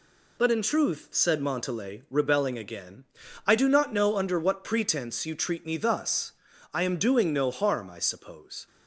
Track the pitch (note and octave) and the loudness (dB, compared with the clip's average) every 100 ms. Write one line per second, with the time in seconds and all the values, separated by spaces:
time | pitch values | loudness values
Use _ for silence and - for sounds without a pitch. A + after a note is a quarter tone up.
0 | _ _ _ _ A#3+ A3+ G3 D#4 C#4 D3+ | _ _ _ _ 2 2 2 2 2 0
1 | - - F3+ D3+ C#3+ B2+ C3 A#2 G2 G#2 | -6 -2 0 2 0 -2 -4 -6 -6 -10
2 | - C#3 C#3 D3 C3+ A#2+ G#2 G#2+ F#2 G#2 | -2 0 4 2 2 -4 -6 -10 -10 -18
3 | - - - - - A3+ C4+ C#4 C#4 G#3 | -20 -20 -20 -4 2 4 6 4 4 2
4 | G#3 G#3 F#3+ F3+ E3 F#3+ - A3+ G#3+ D3+ | 2 2 0 2 0 -2 -2 -2 0 -2
5 | A#2+ - D#3 D#3+ - E3+ D#3+ D#3+ A3 D#3 | -4 -6 -6 -6 -4 -4 -4 -2 0 0
6 | - - - _ _ - - D#3 F#3 F3 | -2 -4 -6 _ _ -20 -8 -2 0 2
7 | A3+ C4 F3+ C#3+ C3 - G3+ C#3+ F#2+ F2 | 2 2 2 2 0 0 0 0 -4 -6
8 | - - - D#2+ D#2 - - _ | -6 -6 -14 -16 -16 -16 -16 _